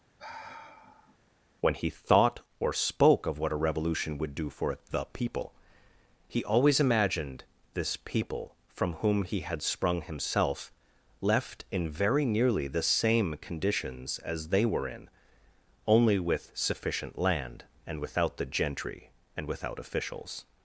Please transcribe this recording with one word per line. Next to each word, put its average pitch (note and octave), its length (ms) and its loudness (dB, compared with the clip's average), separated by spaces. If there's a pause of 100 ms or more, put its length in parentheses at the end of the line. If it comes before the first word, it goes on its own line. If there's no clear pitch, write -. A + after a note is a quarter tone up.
(1600)
When D#2 140 2
he D#2+ 160 -4
thought - 480 4 (200)
or - 140 -2
spoke - 540 4
of D#2 100 -2
what D2+ 160 0
a D2+ 100 0
revolution D#2 540 0
would D2 160 -4
do D2+ 160 -4
for C#2+ 300 -4 (100)
the C#2+ 160 -2
people - 480 -6 (760)
he - 160 -2
always C#3 380 4
imagined G2 640 0 (300)
this E2+ 220 -2
people - 580 -4 (180)
from F2+ 200 0
whom G#2 300 2
he F#2 180 -2
had E2 200 -6
sprung F2 400 0
himself D2+ 720 -2 (480)
left G#2+ 500 -2
in E2+ 200 -2
very G#2 340 2
nearly A2 420 2
the D#2+ 160 -2
same A2 540 2
conditions D2+ 800 -4
as D#2+ 300 -6
they G2 160 4
were D2+ 220 0
in, A1+ 220 -10 (800)
only A2 320 6
with E2+ 360 0
sufficient - 640 -4
land C#2+ 460 0 (200)
and D#2+ 140 -4
without D#2 380 0
the C#2+ 100 -2
gentry C#2 640 -4 (260)
and D2+ 100 -6
without C#2 320 -6
officials. - 680 -6 (200)